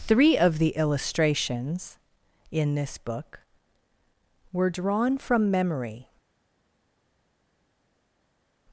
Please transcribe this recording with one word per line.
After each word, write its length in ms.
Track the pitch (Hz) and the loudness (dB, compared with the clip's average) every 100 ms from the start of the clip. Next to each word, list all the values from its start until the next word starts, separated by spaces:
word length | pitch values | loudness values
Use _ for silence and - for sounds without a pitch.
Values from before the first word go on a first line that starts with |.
| - | 2
Three 280 | 220 302 294 | 4 6 6
of 220 | 175 156 | 4 4
the 100 | 160 | 0
illustrations 1300 | - 156 143 - - 151 147 - 120 131 175 - - _ _ _ _ - | 2 0 0 -2 0 0 0 -4 -6 -4 -8 -10 -20 _ _ _ _ -8
in 240 | 156 147 | -2 -2
this 220 | 147 139 - | -2 -4 -8
book 440 | - 117 - - _ _ _ _ _ _ _ _ _ _ _ | -10 -10 -12 -20 _ _ _ _ _ _ _ _ _ _ _
were 180 | 175 185 | -2 -2
drawn 480 | 175 190 208 247 269 | -2 -2 0 0 -2
from 340 | - 233 208 | 0 2 2
memory. 600 | 185 180 147 120 113 - _ _ _ _ _ _ _ _ _ _ _ _ _ _ _ _ _ _ _ _ _ _ _ _ _ _ | 2 0 -2 -6 -10 -18 _ _ _ _ _ _ _ _ _ _ _ _ _ _ _ _ _ _ _ _ _ _ _ _ _ _